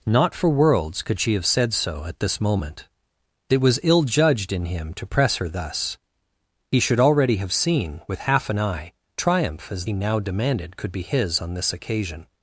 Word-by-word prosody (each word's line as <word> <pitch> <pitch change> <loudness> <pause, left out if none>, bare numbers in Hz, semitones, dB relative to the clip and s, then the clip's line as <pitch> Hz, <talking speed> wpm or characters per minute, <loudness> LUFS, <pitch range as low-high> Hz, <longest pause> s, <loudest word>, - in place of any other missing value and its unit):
Not 115 +3 +3
for 175 - +1
worlds 145 - +3
could - - -3
she 110 +4 +2
have 95 -4 -3
said 120 +3 +3
so 80 -7 -1
at 85 - -11
this 100 - -1
moment. 100 -7 -3 0.6
It 135 0 +4
was 130 0 +4
ill 170 0 +6
judged 135 - +2
in 90 -3 -3
him 85 -2 -7
to - - -9
press 140 -4 +2
her 90 - -4
thus. 85 -2 -4 0.7
He 130 - +4
should 120 0 +2
already 135 -2 +5
have 95 -2 -4
seen, 105 - 0
with 95 -2 -6
half 135 0 +1
an 105 - -1
eye, 90 -5 -4 0.2
triumph 175 - -1
as 90 -3 -6
he 110 - -4
now 105 +2 -1
demanded 100 -2 -3
could 105 -4 -7
be 95 - -5
his 90 - 0
on 85 +1 -7
this 90 0 0
occasion. 90 -4 -6
105 Hz, 200 wpm, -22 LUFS, 90-130 Hz, 0.7 s, ill